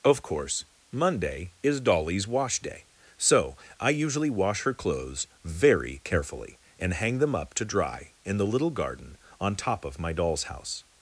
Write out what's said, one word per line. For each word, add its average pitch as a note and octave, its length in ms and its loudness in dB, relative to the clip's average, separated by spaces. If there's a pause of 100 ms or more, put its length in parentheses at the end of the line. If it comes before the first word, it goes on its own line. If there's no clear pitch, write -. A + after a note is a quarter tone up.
Of C#3 200 6
course, D2 420 -4 (260)
Monday F#2+ 680 -2
is C#3 200 0
Dolly's G2 480 2
wash B2 320 0
day, - 240 -12 (320)
so F2+ 400 4 (240)
I A#2+ 100 2
usually D3+ 400 0
wash G#2 320 0
her C3+ 100 0
clothes C2+ 540 -4 (160)
very D#2+ 640 4
carefully - 560 -4 (180)
and F2+ 160 -2
hang A2+ 240 -2
them C#3+ 160 2
up D2+ 200 -4
to - 100 -2
dry C#2+ 500 -2 (100)
in G2 120 -2
the G2+ 100 4
little C3 240 2
garden C#2 480 -6 (220)
on G2+ 160 0
top - 280 -4
of C#2+ 140 -8
my E2 140 -4
doll's E2 320 0
house. - 400 -12 (180)